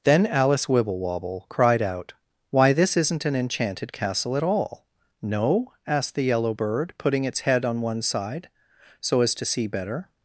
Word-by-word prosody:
Then 150 +8 +6
Alice 140 -5 +2
Wibblewobble 95 -6 -1
cried 120 -2 +4
out! 90 -4 -5 0.4
"Why, 135 0 +6
this 180 +4 +3
isn't 160 -1 +1
an 145 -2 0
enchanted 125 -6 -3
castle 105 +5 -2
at 140 - 0
all!" 195 +5 -1 0.4
"No?" 115 - 0
asked 145 -3 -1
the 140 - -1
yellow 115 -3 +1
bird, 110 +9 -3
putting 135 -2 0
its 130 - -2
head 130 -1 +2
on 115 -1 -2
one 115 0 -3
side, 100 -2 -3 0.5
so 125 - +2
as 120 -2 +4
to - - -7
see 120 -3 0
better. 105 - -6
125 Hz, 170 wpm, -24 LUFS, 105-145 Hz, 0.5 s, Then